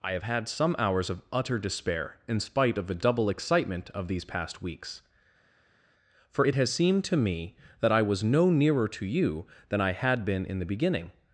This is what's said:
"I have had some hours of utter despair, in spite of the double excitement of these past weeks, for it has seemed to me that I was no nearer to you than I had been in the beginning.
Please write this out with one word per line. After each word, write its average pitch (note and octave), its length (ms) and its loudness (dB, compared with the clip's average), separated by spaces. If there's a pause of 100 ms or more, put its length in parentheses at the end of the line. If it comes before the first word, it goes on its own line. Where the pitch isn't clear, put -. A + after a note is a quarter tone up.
"I F#2 100 -4
have F2+ 100 -4
had A2+ 260 -4
some E3 300 0
hours F#2+ 320 0
of F2+ 100 -6 (100)
utter B2 280 -2
despair, F2+ 580 -4 (100)
in A2 120 0
spite A#2+ 400 0
of F2+ 80 -6
the F#2+ 80 -4
double A#2 340 2
excitement F#2+ 640 -2
of F#2+ 160 -6
these F2+ 180 -4
past - 360 -8
weeks, - 420 -10 (1300)
for - 160 0
it C3+ 140 4
has C3 180 2
seemed F#3 340 2
to F3+ 120 0
me F#2 400 0 (240)
that A2+ 100 4
I A2 100 6
was G2+ 220 2
no D3+ 280 4
nearer C#3+ 360 4
to - 180 -6
you G2 420 -2 (220)
than G#2 120 0
I F#2+ 100 2
had B2+ 320 0
been F#2+ 220 0
in F#2+ 140 -4
the F2+ 60 -2
beginning. G2+ 460 -2 (240)